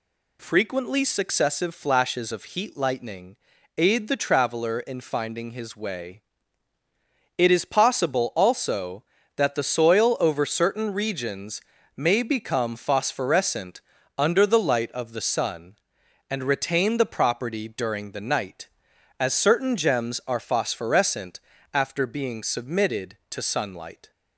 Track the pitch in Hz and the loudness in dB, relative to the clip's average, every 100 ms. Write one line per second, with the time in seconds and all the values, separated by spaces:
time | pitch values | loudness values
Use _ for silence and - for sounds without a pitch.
0 | _ _ _ _ - 165 220 254 247 269 | _ _ _ _ 2 2 2 -2 -2 -2
1 | 269 - 185 - 147 - 175 - 143 127 | 0 -2 -4 0 0 0 -6 -4 2 2
2 | 127 - 113 110 - 175 208 - 135 131 | 2 -4 -6 -8 -8 -8 -8 -2 -2 -2
3 | 117 95 90 98 _ _ _ - 175 233 | -8 -12 -16 -20 _ _ _ 2 2 2
4 | 214 262 - 143 120 117 117 113 139 127 | 0 -4 2 4 4 0 -4 -4 -6 -10
5 | - 127 113 113 117 120 113 107 104 90 | -4 -4 -4 -6 -8 -10 -12 -8 -8 -6
6 | 87 92 _ _ _ _ _ _ _ _ | -10 -16 _ _ _ _ _ _ _ _
7 | _ _ _ - 180 180 - 214 233 - | _ _ _ 2 4 4 2 4 4 4
8 | 165 123 117 - 202 254 - 107 90 98 | 0 2 0 2 2 2 -2 -4 -4 -10
9 | _ _ _ - 143 - 135 - 160 196 | _ _ _ -2 0 0 -2 4 6 6
10 | 233 240 165 143 143 - 175 208 220 190 | 4 4 2 2 -2 2 0 0 -4 -2
11 | 220 165 120 98 104 - _ _ _ - | -4 -4 -6 -6 -10 -14 _ _ _ -2
12 | 156 214 233 262 - 139 120 117 - 135 | 2 2 0 -4 -2 -2 -2 -4 0 0
13 | - - 131 165 - 113 92 - _ _ | 0 -4 0 0 0 -6 -10 -16 _ _
14 | _ - 151 175 202 226 175 120 117 - | _ -2 2 4 4 4 4 2 0 -6
15 | 113 113 - - 120 85 87 104 _ _ | -8 -6 -4 -2 -2 -6 -16 _ _ _
16 | _ _ _ 135 131 139 - 170 202 233 | _ _ _ -4 0 -2 0 0 2 2
17 | 226 - 127 120 120 110 110 - 117 104 | 0 2 2 2 -4 -4 -8 -4 -2 -2
18 | 104 101 107 143 95 - - _ _ _ | -6 -10 -2 -2 -2 -12 -20 _ _ _
19 | _ _ 131 - 202 240 262 226 147 123 | _ _ -2 2 4 4 2 0 2 2
20 | 117 117 - 120 - 123 110 - 113 160 | 0 -6 -4 -4 0 -2 0 -4 2 2
21 | 196 113 92 - _ _ _ 143 135 - | 2 -4 -10 -16 _ _ _ -2 0 -2
22 | 127 143 135 113 104 - 123 180 196 110 | -2 -2 -6 -6 -6 -6 -2 0 2 0
23 | 90 - _ - - 131 104 90 82 - | -6 -16 _ -8 -4 -4 -4 -8 -12 -14
24 | - _ _ | -20 _ _